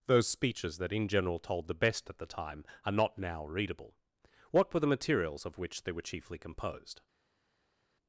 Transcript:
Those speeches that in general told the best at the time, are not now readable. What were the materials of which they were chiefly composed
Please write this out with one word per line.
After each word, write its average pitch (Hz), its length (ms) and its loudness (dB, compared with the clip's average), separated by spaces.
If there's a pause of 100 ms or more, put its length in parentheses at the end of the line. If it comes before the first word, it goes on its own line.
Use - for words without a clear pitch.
Those 120 200 8
speeches 92 500 0
that 87 140 -2
in 107 160 0
general 92 320 2
told 87 280 -4
the 85 80 -2
best 113 340 0
at - 80 -14
the - 80 -8
time, 78 400 -8 (200)
are 104 60 0
not 104 280 2
now 85 260 -4
readable. 90 520 -6 (520)
What 185 240 4
were 175 60 2
the 151 80 4
materials 101 580 0
of 87 140 -8
which - 240 -6
they 92 80 -4
were 82 100 -4
chiefly 85 360 -10
composed - 640 -8 (1080)